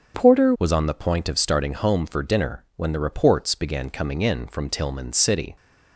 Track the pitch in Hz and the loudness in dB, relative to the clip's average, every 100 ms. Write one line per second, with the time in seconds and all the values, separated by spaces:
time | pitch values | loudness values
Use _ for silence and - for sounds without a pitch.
0 | _ - 247 254 262 247 85 80 76 - | _ 4 6 6 4 2 2 2 0 -2
1 | - 85 85 73 - 76 71 69 107 95 | -2 -2 -2 -4 0 0 0 -2 0 0
2 | 78 76 71 95 71 57 _ - 80 78 | -2 -4 0 0 0 -6 _ -6 -4 -2
3 | 73 - 151 85 - - 78 71 65 - | -4 2 4 4 0 -6 -4 -6 -6 -6
4 | 73 71 110 69 62 - 71 - 73 67 | -6 -2 -2 -2 -6 -6 -6 -4 -4 -6
5 | 64 - - 92 - - _ _ _ | -6 -2 0 0 -4 -14 _ _ _